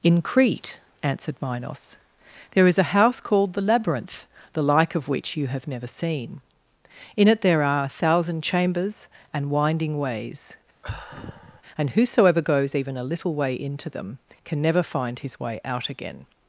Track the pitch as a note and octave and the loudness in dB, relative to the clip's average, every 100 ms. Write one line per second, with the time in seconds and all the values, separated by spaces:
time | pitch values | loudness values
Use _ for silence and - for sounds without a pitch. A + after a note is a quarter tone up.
0 | F3 E3+ - C4 B3+ - - - _ _ | 6 4 4 2 4 2 -6 -10 _ _
1 | C#3+ C3 - C3+ C3+ B2 B2+ - - - | -4 -2 -6 -6 -6 -4 -8 -12 -16 -20
2 | _ _ _ - - - F#3 F3 D#3+ G3+ | _ _ _ -20 -2 4 6 6 2 4
3 | A3+ A#3+ - G3+ G3 F3+ G3 A#3 A3 B2+ | 4 2 0 2 2 -2 0 0 0 -4
4 | - - - - - - C#3+ D3 D#3+ E3 | -6 -16 -20 -20 -8 0 4 4 4 0
5 | C#3 C#3+ - D#3 C3+ C3 D3+ B2+ B2 - | -2 -4 -4 -4 -4 -4 -6 -10 -10 -6
6 | E3 D3+ A#2 C3+ _ _ _ _ _ - | -4 -4 -6 -14 _ _ _ _ _ -20
7 | - - G3+ A3 F#3+ D#3+ C#3+ C#3+ C#3 - | -10 4 4 6 4 4 4 2 -2 0
8 | E3 E3+ E3 D#3+ - F3+ F3+ F3 G3 G#3 | 2 4 2 -4 -2 0 0 0 -4 -6
9 | - _ _ D3 C#3+ D3 D3+ D#3+ D#3 D3 | -18 _ _ -6 -2 2 2 0 -2 -2
10 | C#3 A2+ A#2 - - - _ _ - - | -4 -4 -8 -12 -16 -20 _ _ -12 -12
11 | - - - - - - - - C#3+ G#3 | -12 -16 -16 -16 -20 -20 -14 -4 0 2
12 | A#3+ - F#3+ E3 D3+ C#3+ C#3 D3 C3+ C3 | 2 6 4 4 2 0 2 -2 -4 -6
13 | B2+ E3 F3+ D3 C3+ B2+ C#3 C#3+ - - | -6 -4 -4 -2 -2 -2 -6 -8 -8 -10
14 | F#2+ C3 _ - - D3 D#3+ E3 E3+ C#3 | -12 -14 _ -20 -6 -2 2 2 0 -4
15 | B2 A#2+ C3+ - B2 A2+ C3 B2 - C3 | -4 -6 -10 -8 -8 -6 -6 -6 -6 -10
16 | E2+ G2+ C3+ _ | -12 -12 -18 _